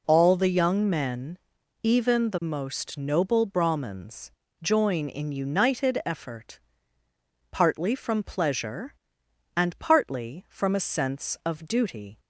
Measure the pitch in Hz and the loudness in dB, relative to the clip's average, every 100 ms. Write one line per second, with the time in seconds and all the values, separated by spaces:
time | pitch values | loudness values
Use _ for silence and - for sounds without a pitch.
0 | - 160 175 180 190 180 170 196 208 165 | 6 6 6 6 4 4 2 2 2 0
1 | 135 123 135 180 _ _ _ _ 226 247 | 0 -4 -8 -12 _ _ _ _ 2 2
2 | 233 240 233 185 165 147 135 - - - | 4 2 2 -2 -2 -4 -4 -8 -10 -8
3 | 139 151 185 233 220 185 165 151 123 95 | 0 2 2 2 2 2 2 0 -4 -8
4 | 92 - - _ _ _ - 214 214 170 | -12 -16 -20 _ _ _ -2 2 2 0
5 | 147 - 147 139 135 160 247 262 262 247 | -2 -4 -4 -4 -2 2 2 2 0 0
6 | - 160 - 117 - - _ _ _ _ | -4 -6 -8 -14 -16 -20 _ _ _ _
7 | _ _ _ _ _ - 170 - 180 262 | _ _ _ _ _ 2 2 2 -2 -2
8 | - 214 - - 160 131 110 127 262 _ | -2 -4 -4 -2 -2 -2 -6 -8 -12 _
9 | _ _ _ _ _ - 175 - - 311 | _ _ _ _ _ -2 -2 -4 4 4
10 | - 131 117 151 - - 196 196 - - | 4 -6 -6 -12 -16 -4 -2 0 -2 -2
11 | 131 135 - - 170 160 160 240 233 113 | -2 -2 -8 -6 -4 -6 -2 0 0 -4
12 | 101 107 | -14 -16